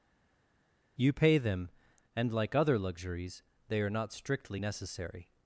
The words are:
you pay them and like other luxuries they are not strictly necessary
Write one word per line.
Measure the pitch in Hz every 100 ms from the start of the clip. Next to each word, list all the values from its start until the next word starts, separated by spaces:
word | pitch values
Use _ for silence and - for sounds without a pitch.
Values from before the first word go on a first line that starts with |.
| _ _ _ _ _ _ _ _ _ -
you | 131
pay | - 156 156
them | 113 92 90 - _ _ _
and | - 120
like | 110 107
other | 135 156 117
luxuries | 92 85 90 87 90 - _ _ _
they | 107
are | 101
not | 110 107
strictly | - - 139 - 98
necessary | 104 - 95 - 85 90 - _